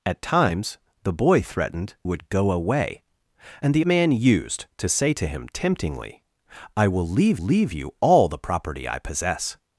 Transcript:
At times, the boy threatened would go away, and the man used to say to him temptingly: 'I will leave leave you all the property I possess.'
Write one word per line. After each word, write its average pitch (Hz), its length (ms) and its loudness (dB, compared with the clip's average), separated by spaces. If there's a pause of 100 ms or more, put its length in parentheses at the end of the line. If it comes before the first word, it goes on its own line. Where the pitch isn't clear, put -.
At 92 160 -4
times, 107 560 0 (260)
the 95 100 -2
boy 131 280 4
threatened 85 600 -6
would 87 280 -6
go 98 220 2
away, 90 500 -2 (600)
and 143 120 2
the 156 120 2
man 175 260 4
used 113 540 2 (120)
to 92 120 -4
say 143 240 0
to - 140 -4
him 71 260 -8
temptingly: 73 680 -4 (540)
'I 107 120 4
will 90 180 0
leave 147 340 2
leave 131 340 0
you 71 280 -8
all 135 280 6
the 78 80 -6
property 78 500 -6
I 60 120 -6
possess.' - 580 -6 (220)